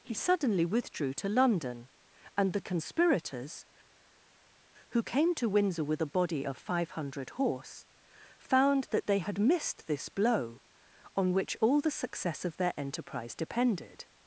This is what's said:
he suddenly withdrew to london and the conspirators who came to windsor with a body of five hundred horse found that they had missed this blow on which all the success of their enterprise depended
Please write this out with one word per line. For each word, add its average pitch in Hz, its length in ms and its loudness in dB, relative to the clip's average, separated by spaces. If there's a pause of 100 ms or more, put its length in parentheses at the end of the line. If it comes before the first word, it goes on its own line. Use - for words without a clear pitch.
he - 100 -10
suddenly 220 520 2
withdrew 165 480 -2
to - 160 -4
london 185 600 0 (440)
and 196 180 2
the 190 140 -4
conspirators 170 1000 -2 (1200)
who 233 120 2
came 330 320 2
to 240 140 0
windsor 196 360 2
with 147 160 0
a 151 140 -2
body 175 320 0
of 131 140 -4
five 175 320 -2
hundred 139 400 -6
horse - 560 -4 (520)
found 269 520 2
that 202 160 0
they 196 140 2
had 175 180 -4
missed 277 480 0
this 147 240 -2
blow 165 500 0 (560)
on 185 160 2
which - 300 0
all 277 180 4
the 302 100 0
success - 540 -6
of 170 140 -4
their 180 180 0
enterprise 139 580 -8
depended 202 720 -2 (220)